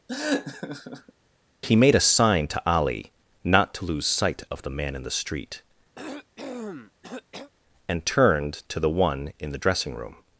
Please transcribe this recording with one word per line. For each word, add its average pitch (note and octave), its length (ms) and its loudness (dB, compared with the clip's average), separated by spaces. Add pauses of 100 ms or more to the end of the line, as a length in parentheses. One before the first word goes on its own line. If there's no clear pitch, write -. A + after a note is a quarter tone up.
(1600)
He A2+ 120 6
made C3 180 8
a F#2 60 6
sign G2+ 480 4
to - 180 -4
Ali C#2+ 440 0 (320)
not F#2 320 4
to F#2 120 -8
lose D#2 180 -2
sight - 460 -2
of - 100 -10
the - 80 -8
man C#2+ 260 -6
in C2 80 -8
the B1+ 80 -8
street, - 520 -8 (2250)
and F2 160 -4
turned D2+ 640 2
to - 100 -6
the D#2+ 80 2
one D2+ 520 0
in D2+ 120 -6
the C#2+ 60 -8
dressing F2 380 -2
room. A1+ 220 -12 (220)